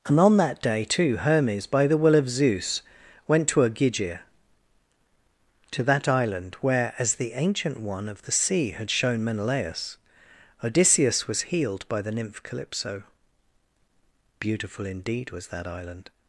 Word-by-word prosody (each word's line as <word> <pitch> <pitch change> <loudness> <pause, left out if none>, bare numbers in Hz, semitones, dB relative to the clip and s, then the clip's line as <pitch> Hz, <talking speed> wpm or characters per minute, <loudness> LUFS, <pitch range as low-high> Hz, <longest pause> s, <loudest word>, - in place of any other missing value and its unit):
And 145 +2 +4
on 205 +3 +8
that 195 - +1
day, 110 -4 -1
too, 135 0 +1
Hermes, 130 -11 +1
by 140 +5 +3
the 155 +2 +3
will 155 0 +6
of 145 -5 +4
Zeus, 125 -7 0 0.5
went 155 0 +3
to - - +3
Ogygia 110 -7 0 1.5
to - - -3
that 140 0 +2
Island 105 -9 -1
where, 125 -3 0
as 120 -3 +2
the 120 -1 -6
Ancient 165 - -2
One 100 -1 -7
of 105 -2 -13
the - - -12
Sea 170 - +2
had 110 +2 -9
shown 120 -3 +1
Menelaus, 115 -3 -4 0.7
Odysseus 140 -1 +5
was 110 -2 0
healed 130 - -4
by 105 -3 -3
the 110 +2 -7
nymph 110 -2 -8
Calypso. 100 0 -8 1.4
Beautiful 105 -1 -5
indeed 95 +6 -7
was 90 +3 -12
that 85 +1 -9
Island. 90 +1 -13
115 Hz, 145 wpm, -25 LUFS, 100-140 Hz, 1.5 s, on